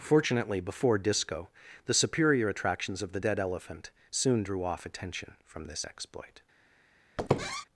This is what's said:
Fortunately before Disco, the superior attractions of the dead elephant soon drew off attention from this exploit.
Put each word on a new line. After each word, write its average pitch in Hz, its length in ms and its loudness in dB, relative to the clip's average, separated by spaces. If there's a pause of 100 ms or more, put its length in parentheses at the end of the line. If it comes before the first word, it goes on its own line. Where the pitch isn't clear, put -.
Fortunately 117 580 4
before 104 380 2
Disco, 95 540 -2 (340)
the 123 80 0
superior 131 560 4
attractions 92 540 -2
of 90 80 -8
the 101 80 -6
dead 101 240 0
elephant 90 500 -6 (200)
soon 123 320 4
drew 95 200 -2
off 87 220 -4
attention - 480 -10 (100)
from - 260 -12
this - 180 -8
exploit. - 580 -14 (1300)